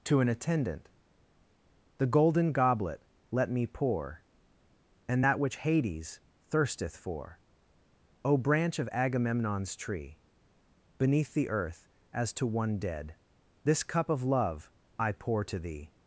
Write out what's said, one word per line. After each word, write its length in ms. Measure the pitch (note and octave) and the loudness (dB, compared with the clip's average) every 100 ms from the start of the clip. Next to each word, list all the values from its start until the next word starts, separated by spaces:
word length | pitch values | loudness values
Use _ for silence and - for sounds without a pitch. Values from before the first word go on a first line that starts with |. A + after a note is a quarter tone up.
To 140 | - C#3+ | 4 4
an 100 | B2 | 4
ATTENDANT. 600 | A#2 - D#3+ A2 D2+ - _ _ _ _ _ _ _ _ _ _ - | 0 0 0 0 -4 -12 _ _ _ _ _ _ _ _ _ _ -4
The 80 | C3 | 2
golden 460 | D3 D#3+ D#3+ E3 | 6 6 4 2
goblet 500 | C3+ B2+ A#2 F2+ D2 _ _ _ | 4 2 2 -2 -6 _ _ _
let 220 | A#2+ A2+ | -2 0
me 160 | B2 A#2 | 0 -2
pour, 580 | - C3+ F#2 C#2 D#2 _ _ _ _ _ _ _ _ - | -2 -2 -2 -4 -12 _ _ _ _ _ _ _ _ -2
And 160 | B2+ | 2
that 180 | C3+ A2+ | 2 2
which 180 | C3+ - | -2 -2
Hades 640 | D#3 D#3+ A#2 D#2+ D#2 - _ _ | 0 0 0 -6 -10 -18 _ _
thirsteth 500 | _ D#3 C#3+ - E2 | _ 0 0 -2 -8
for. 460 | - F#2 D#2 - E2 _ _ _ _ _ _ _ _ | -8 -8 -8 -10 -18 _ _ _ _ _ _ _ _
O 140 | C#3 C#3+ | 0 2
branch 420 | B2 D3+ E3+ D#3+ | 4 2 0 -2
of 80 | B2+ | -4
Agamemnon's 840 | A#2 C3 B2 A#2+ A#2 G#2+ G2 F#2+ | -2 0 2 2 0 0 -2 -4
tree 460 | - - F#2 C#2 - _ _ _ _ _ _ _ _ | -8 -6 -6 -8 -18 _ _ _ _ _ _ _ _
Beneath 360 | C3+ D3 D3+ | 2 2 0
the 160 | D3+ - | -2 0
earth, 400 | G#2+ E2 - _ _ _ | -2 -2 -8 _ _ _
as 200 | A#2 A#2 | -6 -4
to 140 | - A#2+ | -2 -2
one 320 | A2 A2 G#2 | 0 -2 -2
dead, 380 | F2+ D#2 D#2 - _ _ _ _ | -4 -6 -10 -14 _ _ _ _
This 180 | D3 D#3 | 0 0
cup 260 | - E3+ D#3+ | 0 -2 0
of 160 | C#3+ | 0
love 480 | B2+ C3+ G2 D#2 - _ _ - | 2 2 0 -2 -12 _ _ -4
I 140 | A2+ | -2
pour 300 | G2+ - A2 G#2+ | -2 -2 0 0
to 120 | F#2+ | -4
thee. 340 | E2+ D2+ D2 _ | -6 -10 -14 _